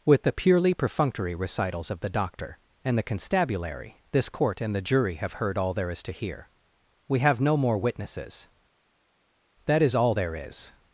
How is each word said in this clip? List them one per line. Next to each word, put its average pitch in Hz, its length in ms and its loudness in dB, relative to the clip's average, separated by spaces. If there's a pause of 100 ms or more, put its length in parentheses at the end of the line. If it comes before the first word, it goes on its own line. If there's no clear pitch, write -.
With 147 200 6
the 131 100 2
purely 180 400 4
perfunctory 117 640 -2
recitals 90 560 -4
of 90 80 -6
the 101 100 -4
doctor 90 480 -4 (260)
and 123 140 2
the 110 60 0
constabulary 107 960 -2 (100)
this 135 180 2
court 117 300 -2
and 107 160 -2
the 98 60 0
jury 104 340 0
have 92 180 -6
heard 101 260 -2
all 92 160 0
there 90 160 -2
is 87 120 -6
to - 80 -8
hear. - 380 -8 (580)
We 135 120 0
have 135 200 4
no 147 160 2
more 123 220 2
witnesses. - 720 -6 (1200)
That 156 160 4
is 131 100 4
all 120 220 4
there 87 220 -2
is. - 360 -10 (220)